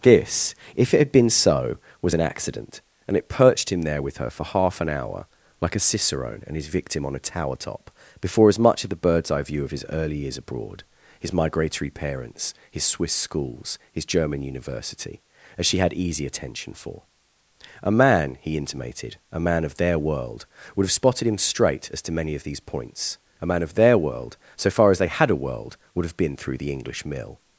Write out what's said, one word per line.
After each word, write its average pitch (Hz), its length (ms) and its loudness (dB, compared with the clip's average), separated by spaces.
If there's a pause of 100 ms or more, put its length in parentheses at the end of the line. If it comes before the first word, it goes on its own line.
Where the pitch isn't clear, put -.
This, - 540 6 (200)
if 127 200 2
it - 40 6
had 139 120 2
been 117 180 6
so, 67 480 2 (240)
was 85 140 2
an 82 80 2
accident, - 580 -6 (260)
and 98 120 0
it - 100 -2
perched - 420 4
him 87 120 0
there 73 200 -2
with 69 140 -6
her 58 140 -6
for - 160 -8
half 92 340 0
an 82 80 -2
hour, 57 400 -6 (320)
like 87 160 -2
a 101 40 0
cicerone 62 680 -2
and 73 80 -8
his 73 140 -6
victim 80 360 -4
on 69 100 -4
a - 100 -10
tower 71 320 -4
top, - 340 -12 (300)
before 107 260 6
as 101 100 8
much 117 280 4
of 95 40 -10
the 92 60 -4
bird's 85 340 0
eye 71 120 0
view 71 240 -4
of 67 60 -10
his 71 180 -8
early 78 260 -4
years 67 220 -8
abroad, - 460 -12 (360)
his - 140 -8
migratory 80 560 0
parents, 65 640 -8 (180)
his - 140 -2
Swiss - 260 0
schools, - 680 -4 (140)
his - 140 -6
German 73 360 0
university, 65 800 -10 (360)
as 87 80 -4
she 92 140 0
had 90 120 4
easy 80 340 -4
attention - 480 -10
for. - 300 -14 (800)
A 104 80 2
man, 98 480 4
he 78 160 -4
intimated, 69 640 -8 (160)
a 82 60 -6
man 85 260 0
of 71 100 -8
their 87 240 0
world, 65 460 -6 (320)
would 196 80 4
have - 80 2
spotted 120 340 2
him 104 100 0
straight - 540 2
as - 120 -6
to 82 100 -4
many 78 220 -2
of 69 80 -8
these 73 180 -8
points; - 560 -8 (240)
a - 40 -6
man 87 180 0
of 78 100 -8
their 113 240 6
world, 62 400 -4 (180)
so - 140 0
far 101 220 6
as 90 60 4
they 92 100 2
had 139 220 2
a 87 60 4
world, 64 400 -6 (180)
would 87 120 -2
have 80 100 -8
been 73 220 -2
through 65 200 -6
the 71 140 -6
English 67 320 -10
mill. 69 380 -10 (160)